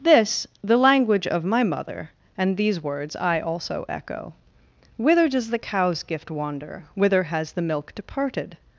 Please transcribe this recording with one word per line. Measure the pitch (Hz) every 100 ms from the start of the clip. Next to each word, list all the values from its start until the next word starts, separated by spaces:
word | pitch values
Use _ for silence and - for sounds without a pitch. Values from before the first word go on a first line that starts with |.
"This | 277 285 208 - - _
the | 202 240
language | 262 269 226 202 -
of | 170
my | 170 233
mother, | 226 135 - 85 - _ _ -
And | 190 190
these | 214 180
words | 151 143 147
I | - 180 165
also | - 165 - 156 -
echo: | 151 - - - - _ _ _ _ _ -
'Whither | 247 339 320
does | 262 226
the | 226
cow's | - 202 180 165
gift | - 160 -
wander, | 156 147 143 147 - 151 -
Whither | 196 185
has | 160 160 160
the | -
milk | 165 151 - -
departed? | - - 277 - - 165 _